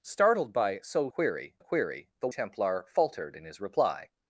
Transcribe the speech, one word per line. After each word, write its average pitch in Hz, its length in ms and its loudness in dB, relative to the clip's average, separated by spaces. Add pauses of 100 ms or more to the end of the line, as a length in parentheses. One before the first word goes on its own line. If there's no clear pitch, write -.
Startled 202 480 4
by 101 280 0
so 143 320 -2
query 90 500 -2
a - 40 -20
query, 85 480 -4 (120)
the 127 80 -2
Templar 101 580 -2
faltered 98 480 -2
in 78 80 -16
his 80 160 -16
reply. 98 480 0 (220)